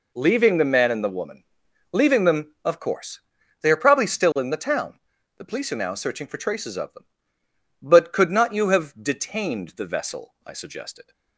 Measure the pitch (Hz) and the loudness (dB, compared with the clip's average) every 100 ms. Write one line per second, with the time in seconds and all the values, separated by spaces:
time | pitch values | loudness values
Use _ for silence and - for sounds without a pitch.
0 | _ 123 147 233 226 170 143 131 120 113 | _ -2 0 4 4 4 2 4 2 0
1 | 104 92 80 69 _ _ _ _ _ 190 | -2 -4 -8 -12 _ _ _ _ _ 0
2 | 285 262 180 156 151 _ 151 165 131 131 | 2 4 2 0 -6 _ -6 -4 -6 -6
3 | - - _ _ _ _ 156 156 269 285 | -10 -18 _ _ _ _ 0 4 4 4
4 | 208 - 175 143 127 156 269 285 92 _ | 2 2 0 2 -4 -6 -4 -4 -6 _
5 | _ _ _ _ - 240 277 123 92 98 | _ _ _ _ -10 -8 -6 -6 -6 -6
6 | 131 - 143 - - 208 117 90 73 - | -8 -8 -12 -8 -6 -6 -8 -8 -10 -12
7 | _ _ _ _ _ _ _ _ 135 170 | _ _ _ _ _ _ _ _ 6 6
8 | 170 - 180 202 233 208 202 185 151 - | 6 0 2 2 0 0 2 0 0 -6
9 | 107 135 - 220 196 113 85 - 92 82 | -4 -4 -6 -6 -4 -6 -8 -10 -6 -6
10 | - 73 - _ - 76 76 - - - | -6 -12 -14 _ -18 -16 -14 -14 -14 -18
11 | - _ _ | -20 _ _